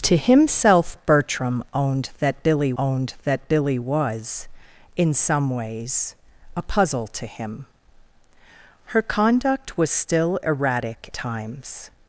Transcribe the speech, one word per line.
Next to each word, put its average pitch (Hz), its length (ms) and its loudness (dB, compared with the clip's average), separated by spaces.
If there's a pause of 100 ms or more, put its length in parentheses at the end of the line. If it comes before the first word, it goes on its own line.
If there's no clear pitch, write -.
To 180 140 4
himself 233 880 4
Bertram 127 580 0 (100)
owned 135 360 -2 (100)
that 139 240 -2
Billy 143 340 2
owned 131 360 -2 (100)
that 135 240 -2
Billy 143 300 0
was, 120 680 -4 (480)
in 160 180 2
some 143 360 0
ways, 117 640 -6 (420)
a 175 60 -4
puzzle 147 460 0
to - 180 -10
him. 113 400 -10 (1200)
Her 220 160 2
conduct 247 760 0
was 160 120 2
still 170 520 0
erratic 127 720 -2
times. 117 760 -10 (180)